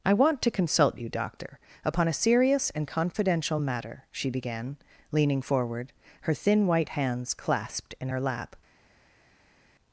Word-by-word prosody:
"I 200 +2 +5
want 280 +4 +4
to 235 - +3
consult 165 -7 +3
you, 120 -2 -7
Doctor, - - -7 0.3
upon 170 -1 +2
a 165 - +1
serious 250 - +4
and 150 -1 -4
confidential 165 -1 0
matter," 125 -3 -4
she 135 - -3
began, 125 +1 -5 0.3
leaning 145 -3 +2
forward, 125 -2 -2 0.3
her 160 -4 0
thin 205 -1 +3
white 165 -3 +2
hands 125 -4 -2
clasped - - -3
in 130 - -5
her 130 0 -2
lap. 130 -3 -4
150 Hz, 145 wpm, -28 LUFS, 130-180 Hz, 0.3 s, I